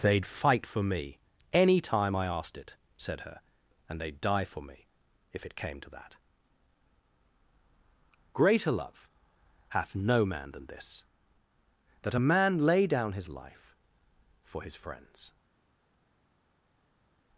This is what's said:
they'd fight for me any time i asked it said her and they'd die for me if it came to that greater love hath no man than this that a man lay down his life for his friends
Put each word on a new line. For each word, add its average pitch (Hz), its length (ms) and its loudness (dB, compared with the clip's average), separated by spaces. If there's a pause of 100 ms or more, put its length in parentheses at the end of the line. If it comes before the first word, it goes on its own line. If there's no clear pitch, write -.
they'd 101 240 4
fight - 400 2
for - 160 -4
me 85 380 -4 (340)
any 185 260 6
time 104 360 0
i 95 100 0
asked 85 320 -6
it - 180 -16 (220)
said - 240 -8
her - 200 -16 (460)
and 80 140 -8
they'd 76 200 -8
die 101 240 2
for - 180 -12
me 69 240 -20 (440)
if - 140 -10
it - 100 -14
came 71 260 -8
to - 100 -18
that - 260 -18 (2250)
greater 180 380 4
love - 360 -6 (600)
hath - 260 -2
no 107 300 4
man 73 260 -6
than 69 140 -14
this - 380 -10 (1000)
that 107 140 -2
a 123 40 2
man 180 400 4
lay 170 280 4
down 120 260 0
his 92 160 -6
life 67 480 -16 (680)
for - 200 -10
his 85 140 -12
friends - 560 -16 (2000)